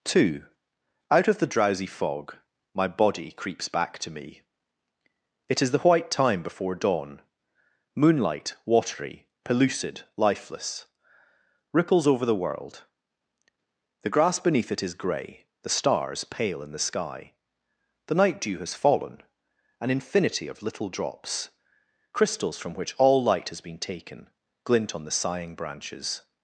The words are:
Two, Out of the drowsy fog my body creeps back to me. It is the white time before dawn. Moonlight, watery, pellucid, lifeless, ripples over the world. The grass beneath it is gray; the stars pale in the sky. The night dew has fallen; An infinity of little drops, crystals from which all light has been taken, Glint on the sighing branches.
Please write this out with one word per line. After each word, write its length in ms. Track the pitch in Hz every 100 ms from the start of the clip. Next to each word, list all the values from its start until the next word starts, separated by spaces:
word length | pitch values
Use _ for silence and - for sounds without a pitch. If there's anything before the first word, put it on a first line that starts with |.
Two, 420 | - 190 104 73 - _ _ _ _ _ _
Out 180 | 156 185
of 120 | 196
the 80 | 156
drowsy 380 | - 104 95
fog 500 | 92 - 85 73 76 - _ _ _
my 140 | 95 95
body 440 | 87 107 95 80
creeps 340 | - 101 80 -
back 320 | 82 85 -
to 100 | -
me. 340 | 78 73 - _ _ _ _ _ _ _ _ _ _ _
It 120 | 127
is 120 | 131
the 80 | -
white 320 | 175 175 -
time 320 | - 131 95
before 320 | 82 - 92 90
dawn. 460 | 104 85 71 71 _ _ _ _ _ _ _ -
Moonlight, 600 | 156 156 92 73 - -
watery, 640 | - 117 - - 71 - _ _
pellucid, 600 | - 123 131 - 78 - - -
lifeless, 720 | 107 101 - - - - - _ _ _ _ _ _ _ _
ripples 320 | 151 175 180 147
over 200 | 127 120
the 100 | 104
world. 480 | 87 - 69 - _ _ _ _ _ _ _ _ _ _ _ _
The 80 | 107
grass 280 | 143 170 175
beneath 340 | 180 143 -
it 120 | 101
is 100 | 95
gray; 540 | 87 92 76 - - _ _
the 120 | - -
stars 480 | 143 98 67 73
pale 380 | - - 110 76
in 100 | 73
the 140 | 76 -
sky. 480 | 98 82 67 71 _ _ _ _ _ _ _ -
The 100 | 160
night 240 | 196 151
dew 200 | 113 87
has 140 | 85
fallen; 480 | - 143 110 69 62 - _ _ _ _ _
An 80 | 123
infinity 580 | 131 - 202 170 - 73
of 160 | 65
little 260 | 107 - 101
drops, 600 | - 78 55 - - - _ _ _ _ _ _
crystals 440 | - 214 - 92 -
from 160 | 87
which 220 | 85 85 -
all 240 | 135 135
light 280 | 120 90 -
has 100 | 85
been 200 | 85 85
taken, 500 | - 87 - 60 - _ _ _
Glint 320 | - 117 107 82
on 80 |
the 140 | 76 -
sighing 380 | 90 90 85 82
branches. 680 | 80 73 - 71 71 - _ _